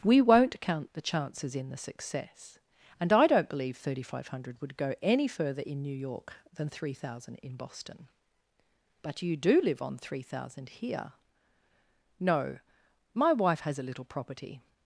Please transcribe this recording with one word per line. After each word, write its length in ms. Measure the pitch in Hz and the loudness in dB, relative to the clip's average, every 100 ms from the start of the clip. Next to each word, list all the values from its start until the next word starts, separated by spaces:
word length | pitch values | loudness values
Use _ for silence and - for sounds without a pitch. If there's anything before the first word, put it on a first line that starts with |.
"We 160 | 196 262 | 8 8
won't 400 | 240 233 254 - | 10 8 8 0
count 320 | - 160 - | -4 -4 -4
the 80 | - | -8
chances 540 | - 160 139 - 139 | -2 -2 -2 -6 -6
in 140 | 131 131 | -6 -8
the 80 | 131 | -10
success. 800 | - - - 139 - - - - _ _ - - | -12 -12 -8 -8 -8 -16 -20 -20 _ _ -20 -4
And 140 | 175 | 4
I 140 | 214 320 | 6 8
don't 220 | 247 156 | 6 4
believe 280 | 143 131 127 | -4 -4 -4
thirty 240 | 147 131 | -4 -4
five 280 | 123 127 127 | -6 -8 -8
hundred 300 | 131 127 123 | -10 -10 -10
would 160 | 135 - | -12 -4
go 180 | 139 - | -4 0
any 260 | 190 254 285 | 2 2 0
further 340 | - 147 135 | -2 -2 -2
in 200 | - 143 | -6 -6
New 140 | 143 | -6
York 380 | 135 135 120 - - _ | -6 -8 -8 -12 -20 _
than 160 | - 151 | -8 -8
three 240 | - 151 | -6 -8
thousand 420 | 131 135 120 - | -6 -10 -10 -12
in 200 | 120 127 | -14 -12
Boston." 520 | 127 123 - - - 151 _ _ _ _ _ _ _ _ _ | -12 -12 -12 -14 -16 -20 _ _ _ _ _ _ _ _ _
"But 200 | 151 - | -12 -6
you 160 | 175 156 | -4 0
do 240 | 165 311 | 4 4
live 200 | 254 131 | 4 -2
on 160 | 135 131 | -4 -8
three 240 | - 135 | -8 -10
thousand 480 | 127 131 127 139 131 | -8 -8 -8 -12 -16
here?" 440 | - 240 - - _ _ _ _ _ _ _ _ _ _ _ | -10 -6 -6 -8 _ _ _ _ _ _ _ _ _ _ _
"No; 400 | 180 156 135 139 _ _ _ _ _ | 2 2 0 -8 _ _ _ _ _
my 200 | 220 311 | 0 2
wife 280 | 277 185 160 | 4 2 2
has 180 | 156 139 | -2 -4
a 40 | |
little 220 | 127 131 | -6 -8
property." 560 | 127 143 131 135 135 131 _ _ | -8 -8 -8 -12 -12 -14 _ _